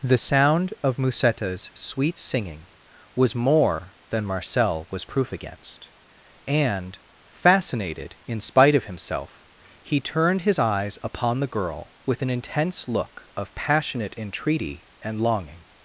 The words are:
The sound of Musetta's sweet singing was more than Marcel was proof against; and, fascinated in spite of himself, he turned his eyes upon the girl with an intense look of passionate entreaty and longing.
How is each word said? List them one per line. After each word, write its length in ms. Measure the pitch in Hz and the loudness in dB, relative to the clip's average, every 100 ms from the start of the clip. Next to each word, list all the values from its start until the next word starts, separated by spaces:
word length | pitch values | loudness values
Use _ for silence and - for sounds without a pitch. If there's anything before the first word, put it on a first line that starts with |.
The 140 | 127 131 | 4 4
sound 580 | - 139 143 160 185 - | 4 4 4 2 0 -2
of 160 | 135 127 | -2 0
Musetta's 720 | 131 - 123 - 101 92 - | 0 2 2 0 -4 0 -2
sweet 460 | - - - 147 - | -2 -4 0 -2 0
singing 500 | - 127 95 78 78 _ - - - - | 0 0 -4 -10 -18 _ -20 -20 -8 2
was 180 | 127 | 2
more 640 | 120 123 156 117 80 90 - _ | 4 4 4 4 2 -6 -20 _
than 140 | 113 | -4
Marcel 640 | 104 95 - 131 107 80 82 | -2 -4 0 2 2 0 -4
was 120 | 95 | -8
proof 300 | - 139 127 | -4 -2 -2
against; 580 | 92 73 - - - - - _ - - - - | -6 -10 -12 -14 -14 -16 -20 _ -20 -20 -16 -4
and, 540 | 151 135 98 90 90 _ - - | 0 0 -2 -6 -14 _ -20 -20
fascinated 920 | - 175 190 - 120 92 78 67 - - | 2 4 4 2 -2 -4 -6 -10 -14 -6
in 140 | 110 | -4
spite 340 | - - 143 143 | 2 6 6 6
of 100 | - | 0
himself, 600 | 90 - 76 71 - - - - - | -4 -2 -2 -6 -16 -20 -20 -20 -20
he 200 | - 143 | -4 -2
turned 400 | - 160 165 190 | 0 0 2 2
his 180 | 180 185 | 0 2
eyes 380 | 117 101 101 - | 2 0 -2 -6
upon 380 | - - 120 123 | -8 -2 -2 0
the 80 | 139 | -2
girl 460 | 110 90 78 - _ - | -2 -4 -6 -12 _ -4
with 160 | 120 | -2
an 80 | 127 | -2
intense 600 | 127 - 147 170 - - | -4 -2 -2 0 -2 -2
look 400 | 107 - - - - | -2 -2 -10 -12 -10
of 180 | 98 - | -10 -8
passionate 580 | - 151 - 123 104 - | 0 0 0 -6 -6 -6
entreaty 680 | 104 - - 156 85 73 - - | -10 -4 -2 -2 -4 -8 -16 -12
and 200 | 110 110 | -8 -2
longing. 420 | 117 110 78 82 - _ | 0 0 -4 -16 -20 _